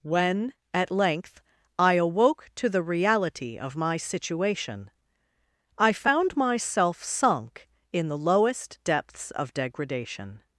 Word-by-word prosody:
When, 180 - 0 0.2
at 180 0 +1
length, 185 -3 -1 0.4
I 180 +1 +6
awoke 190 - +3
to 245 - 0
the 190 -4 +1
reality 175 - 0
of 135 +1 -9
my 165 +1 -1
situation, 170 - -4 0.9
I 220 +1 +6
found 315 - +2
myself 230 - +1
sunk 175 - 0 0.3
in 170 -2 -1
the 145 -1 -4
lowest 195 +11 +1
depths - - -2
of 145 -4 -5
degradation. 125 -7 -6
175 Hz, 120 wpm, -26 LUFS, 150-210 Hz, 0.9 s, I